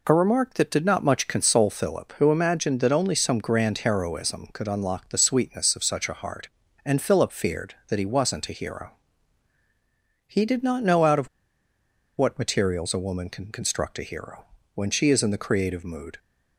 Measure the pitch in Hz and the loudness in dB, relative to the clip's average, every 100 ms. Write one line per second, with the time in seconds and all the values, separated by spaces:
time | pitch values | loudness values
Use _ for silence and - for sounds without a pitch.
0 | - 160 190 247 254 - 147 151 175 190 | 4 4 4 2 -2 -2 0 2 2 2
1 | 147 135 - 101 - 117 104 - 87 85 | 2 2 0 0 2 4 4 0 -6 -6
2 | - - 147 156 170 170 156 127 123 147 | -12 2 2 4 0 -2 -2 0 2 2
3 | 190 156 - 120 - 113 110 101 117 101 | 0 0 0 0 2 2 2 0 0 0
4 | 87 80 87 92 90 - 104 101 98 92 | -2 -4 -6 -8 -14 -8 -6 -2 -2 -4
5 | _ 104 - 131 - - - - - 90 | _ 0 4 2 0 -2 -2 -2 -4 -4
6 | - - - - - _ _ _ 147 139 | -6 -8 -10 -10 -16 _ _ _ -2 -2
7 | - 190 117 - 90 85 - - _ 104 | 2 4 4 0 -4 -4 -10 -16 _ -4
8 | 98 131 123 78 - - 85 90 - _ | 0 0 0 -4 -8 -8 -8 -10 -14 _
9 | _ _ _ _ _ _ _ _ _ _ | _ _ _ _ _ _ _ _ _ _
10 | _ _ _ - 214 254 254 254 202 175 | _ _ _ -2 0 0 0 0 4 6
11 | 156 147 127 _ _ _ _ _ _ _ | 6 4 0 _ _ _ _ _ _ _
12 | _ - 131 - 117 - 98 90 85 95 | _ 0 0 0 -2 0 0 0 -4 -4
13 | 95 90 90 - 98 117 - - 76 - | -4 -6 -8 -10 -12 -6 -4 -4 -4 -6
14 | 71 80 - - - - _ - 101 - | -10 -10 -12 -18 -20 -20 _ -6 -4 2
15 | 147 131 110 101 - 104 92 87 87 78 | 4 4 2 -2 0 0 0 -4 -10 -12
16 | 78 - _ _ _ | -14 -16 _ _ _